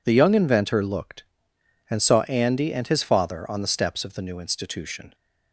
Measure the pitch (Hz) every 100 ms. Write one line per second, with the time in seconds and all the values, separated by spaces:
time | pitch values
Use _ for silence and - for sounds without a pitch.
0 | - 117 170 214 165 113 101 107 98 98
1 | - - _ _ _ _ _ _ _ 110
2 | - 113 - 127 120 127 156 127 123 156
3 | - 104 87 85 - 104 101 - 90 -
4 | 95 101 92 90 87 - - - 78 -
5 | - _ _ _ _